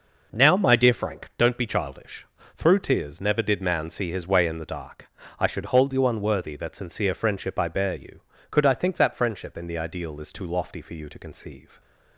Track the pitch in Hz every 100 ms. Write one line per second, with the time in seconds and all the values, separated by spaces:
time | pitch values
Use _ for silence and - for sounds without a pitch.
0 | _ _ _ 104 139 190 165 120 123 117
1 | 82 - - - 120 123 120 98 71 69
2 | - - _ _ - - 160 196 - 113
3 | 73 76 98 104 104 98 92 82 80 -
4 | 90 90 87 95 85 80 78 73 71 -
5 | - _ - - - - - 127 135 131
6 | 131 110 104 101 82 73 82 - 90 -
7 | 101 90 110 98 95 92 85 95 98 80
8 | - - _ _ _ - 143 127 185 -
9 | 135 - 120 104 85 - 87 82 82 90
10 | 82 73 76 - 87 87 87 82 - 82
11 | 76 - 82 - - 67 - - _ _
12 | _